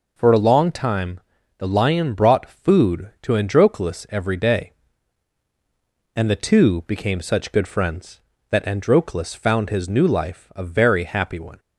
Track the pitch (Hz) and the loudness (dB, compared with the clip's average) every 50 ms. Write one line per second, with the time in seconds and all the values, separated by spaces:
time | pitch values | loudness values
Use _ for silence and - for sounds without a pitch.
0 | _ _ _ _ - 117 113 107 104 113 123 143 160 175 - - - 123 104 95 | _ _ _ _ 4 4 4 4 4 4 4 4 2 0 -4 -4 -4 -4 -2 -4
1 | 92 90 90 92 _ _ _ _ _ _ _ _ 95 92 98 101 113 139 165 170 | -4 -6 -8 -14 _ _ _ _ _ _ _ _ -6 -2 0 2 2 2 0 -2
2 | 165 143 107 92 107 113 131 - - - - _ _ - 196 190 127 92 87 90 | -2 -4 -2 2 4 4 4 2 0 -12 -20 _ _ 2 4 4 4 2 0 -4
3 | 92 - _ _ - - 120 107 104 98 - 147 196 208 - - 95 85 80 - | -8 -18 _ _ -4 -2 -2 -2 -2 2 4 4 4 4 2 -2 -6 -6 -6 -8
4 | - _ 104 104 87 95 95 90 90 117 117 92 82 - _ _ _ _ _ _ | -14 _ -8 -6 -4 -4 -4 0 0 0 0 0 -4 -10 _ _ _ _ _ _
5 | _ _ _ _ _ _ _ _ _ _ _ _ _ _ _ _ _ _ _ _ | _ _ _ _ _ _ _ _ _ _ _ _ _ _ _ _ _ _ _ _
6 | _ _ _ 113 110 107 101 - - - 220 220 175 110 87 85 - - 107 - | _ _ _ -4 0 0 -2 -2 0 2 4 4 4 4 2 -2 -6 -8 -8 -6
7 | - 104 95 90 85 - 110 98 - - - 107 98 - - 104 92 85 80 90 | -4 -6 -6 -6 -4 -4 -4 -4 -4 -2 -2 -2 -2 -2 -4 -2 -2 -2 -4 -8
8 | - - - _ _ _ _ _ _ _ - 101 - 98 101 101 - - 123 165 | -14 -18 -20 _ _ _ _ _ _ _ -4 -4 -2 -4 -6 -6 0 2 2 2
9 | 165 - - 87 80 - - - _ 113 110 113 107 92 107 98 90 87 101 123 | 2 0 -8 -8 -8 -8 -12 -4 _ 0 0 0 -2 -2 -4 -6 -4 -2 0 0
10 | 180 180 117 85 78 80 - _ _ _ _ - 92 87 82 110 117 120 104 87 | 2 2 0 -2 -4 -6 -10 _ _ _ _ -12 -12 -6 0 2 2 2 2 0
11 | 87 - - 101 92 - - 82 82 90 95 _ _ _ _ | -2 -4 -4 -6 -4 -4 -6 -12 -12 -14 -18 _ _ _ _